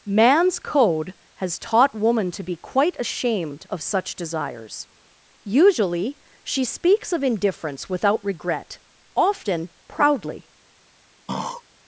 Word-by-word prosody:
Man's 270 - +5
code 185 - +1 0.2
has 180 -3 -4
taught 235 +4 +4
woman 220 -3 +1
to 195 - -8
be 180 -1 -5
quite 275 - 0
ashamed 195 - -3
of 170 - -6
such 190 +4 -2
desires. 155 - -7 0.6
Usually 220 - +3 0.3
she 265 - -1
speaks 360 - +1
of 305 -5 0
indifference 195 - -2
without 200 +3 +1
regret; 175 -3 -4 0.4
often 185 - 0 0.2
proudly. 280 - 0
205 Hz, 105 wpm, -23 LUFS, 175-265 Hz, 0.6 s, Man's